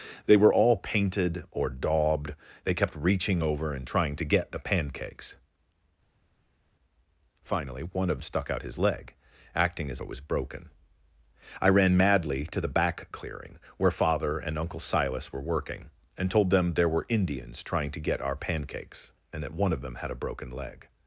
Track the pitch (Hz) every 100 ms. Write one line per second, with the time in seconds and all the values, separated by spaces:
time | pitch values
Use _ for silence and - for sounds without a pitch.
0 | - - - 104 104 98 117 110 - 104
1 | 101 98 90 85 - 73 69 64 78 78
2 | 78 76 73 71 - - - 90 98 78
3 | 80 98 - 92 80 73 78 69 64 98
4 | 80 71 76 92 - 73 - 95 73 -
5 | 52 - - - _ _ _ _ _ _
6 | _ _ _ _ _ _ _ _ _ _
7 | _ _ _ _ - 92 69 64 80 92
8 | 92 69 - 80 - 65 64 58 98 64
9 | - _ _ - - 85 87 - 71 60
10 | 50 - - 76 64 - 50 _ _ _
11 | _ _ _ _ - - 98 98 95 90
12 | 98 98 78 67 73 - - 65 87 -
13 | - - 58 50 50 - - - 95 -
14 | 82 78 73 76 - 78 82 - - 90
15 | 69 65 - 67 73 80 - 50 - _
16 | _ - 95 110 95 92 87 80 85 80
17 | - 110 90 67 58 58 - 85 73 76
18 | 78 64 65 69 - 80 71 - - -
19 | - _ _ 78 76 85 98 69 65 60
20 | 67 64 69 55 60 64 62 50 - _